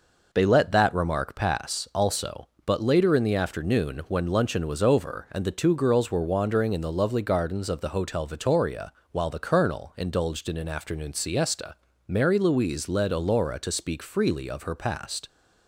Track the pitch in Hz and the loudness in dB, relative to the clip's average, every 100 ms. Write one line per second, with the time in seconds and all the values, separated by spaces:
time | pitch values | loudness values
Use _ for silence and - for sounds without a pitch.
0 | _ _ _ - 98 120 - 107 107 90 | _ _ _ 2 6 4 4 4 4 2
1 | 85 76 67 - 98 69 - - - 95 | 0 -2 -4 -2 -2 -2 -4 -8 -6 0
2 | 101 - - - - _ - 98 110 160 | 0 0 -6 -12 -18 _ -2 0 4 4
3 | 185 147 110 101 90 - 80 120 76 67 | 6 4 4 2 0 -2 0 0 0 -6
4 | 80 92 87 101 120 90 78 73 107 139 | -2 -2 2 2 2 -2 -2 2 4 4
5 | 76 50 - 95 92 - 165 160 131 120 | 0 -12 -8 -4 -4 0 0 2 2 2
6 | 117 90 82 95 104 110 110 90 80 85 | 2 -2 0 0 2 2 2 0 -2 0
7 | 107 120 104 90 85 98 92 85 - 95 | 0 0 0 0 0 -4 -4 -4 -2 -4
8 | 92 87 78 78 127 165 90 58 50 _ | -2 -4 -6 -4 0 2 0 -4 -12 _
9 | _ 87 85 - - 180 139 71 - - | _ -4 -4 -4 0 2 2 -2 -10 -8
10 | 92 90 82 78 - 80 80 78 - 80 | -2 0 0 -2 -6 -6 -4 -6 -6 -6
11 | 76 - 80 101 160 - - - _ _ | -6 -6 -2 -2 -2 -4 -8 -16 _ _
12 | - 92 147 202 185 131 101 73 - 95 | -4 0 2 4 4 4 2 -2 -2 0
13 | 101 85 85 117 78 60 - - - 80 | 2 0 2 2 0 -4 -6 -4 -4 -6
14 | - - 202 78 62 67 - 82 120 90 | -6 0 0 0 -6 -8 -6 -4 -4 -6
15 | - - - _ _ _ | -8 -10 -12 _ _ _